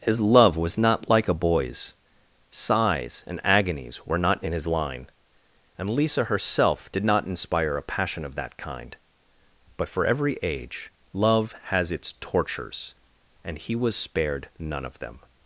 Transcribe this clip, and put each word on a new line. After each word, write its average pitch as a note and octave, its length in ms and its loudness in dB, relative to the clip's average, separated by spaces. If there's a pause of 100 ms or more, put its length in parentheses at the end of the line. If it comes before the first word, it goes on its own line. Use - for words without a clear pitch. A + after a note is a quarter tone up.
His A2+ 180 2
love G#2+ 380 8
was E2 200 0
not A2+ 320 2
like A2 180 4
a F#2 60 2
boy's; E2 600 0 (560)
sighs F#2+ 760 0
and E2+ 160 -6
agonies F2 600 0
were E2+ 120 -2
not F2 260 0
in E2+ 80 -4
his D#2+ 140 -4
line, D2 420 -2 (680)
and F#2+ 120 -6
Lisa C#3 360 0
herself - 680 0
did G2 140 -2
not G#2+ 220 2
inspire E2 500 -2
a C#2+ 60 -6
passion E2+ 420 -4
of C#2 100 -10
that C#2 220 -10
kind; B1 400 -12 (800)
but F2 100 -2
for F2+ 180 -2
every C#3 360 0
age C#2 500 -8 (220)
love A2 400 2 (120)
has F2+ 260 0
its - 280 -6
tortures - 760 -4 (480)
and E2+ 140 -8
he - 180 -4
was A#2 200 0
spared D2 540 -2 (100)
none D2+ 260 -6
of B1+ 140 -12
them. A#1 200 -12 (260)